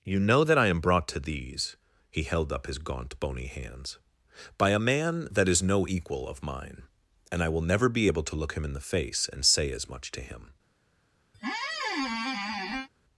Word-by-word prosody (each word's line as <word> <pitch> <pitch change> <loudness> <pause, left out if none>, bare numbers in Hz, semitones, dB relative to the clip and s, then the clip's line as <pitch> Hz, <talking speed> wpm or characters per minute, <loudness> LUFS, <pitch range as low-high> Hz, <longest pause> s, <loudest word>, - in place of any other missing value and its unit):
You 95 -2 -1
know 115 +10 +6
that 160 -1 +5
I 130 -6 +7
am 90 -3 +2
brought 90 0 +3
to - - -4
these" 65 -3 -5 0.3
he 80 - -3
held 80 -3 -2
up - - -5
his - - -7
gaunt, 65 -5 -9
bony 65 -4 -5
hands 65 +2 -11 0.6
"by 100 0 +5
a 105 - +4
man 155 +8 +1
that 95 - +3
is 90 0 +6
no 95 -1 +2
equal 90 -2 -5
of - - -11
mine, 70 -1 -10 0.5
and 85 -1 0
I 80 - 0
will 80 +1 -1
never 95 +9 +3
be 115 -5 +3
able 90 - +2
to 75 -1 -5
look 80 0 -4
him 80 - -5
in 75 - -6
the 70 +1 -9
face - - 0
and 65 0 -5
say - - +7
as - - -6
much - - -11
to - - -8
him. - - -16
85 Hz, 190 wpm, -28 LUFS, 70-100 Hz, 0.6 s, I